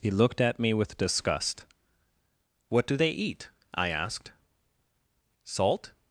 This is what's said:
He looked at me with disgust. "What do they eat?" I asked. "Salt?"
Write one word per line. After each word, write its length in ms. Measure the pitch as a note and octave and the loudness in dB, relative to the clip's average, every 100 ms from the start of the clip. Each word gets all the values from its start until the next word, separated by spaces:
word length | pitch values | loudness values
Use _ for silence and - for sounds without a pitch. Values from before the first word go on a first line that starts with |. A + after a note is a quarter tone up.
He 80 | G#2+ | 2
looked 320 | G2 A#2+ - | 4 2 4
at 160 | A#2+ - | 0 2
me 160 | A#2 | 0
with 240 | A2 G#2 - | 2 0 0
disgust. 680 | F#2+ - - D2 - - - _ _ _ _ _ _ _ _ _ _ | -2 0 0 -2 -4 -8 -16 _ _ _ _ _ _ _ _ _ _
"What 180 | A#2 - | 0 2
do 100 | C#3 | 0
they 140 | D#3+ | 0
eat?" 380 | - G#3 - - _ _ | 0 -6 -6 -16 _ _
I 140 | - F2+ | -4 -2
asked. 420 | D#2 F#2 - - _ _ _ _ _ _ _ _ _ _ _ | -2 -4 -8 -14 _ _ _ _ _ _ _ _ _ _ _
"Salt?" 480 | - - G2 F#3 - _ _ | -10 0 2 0 -6 _ _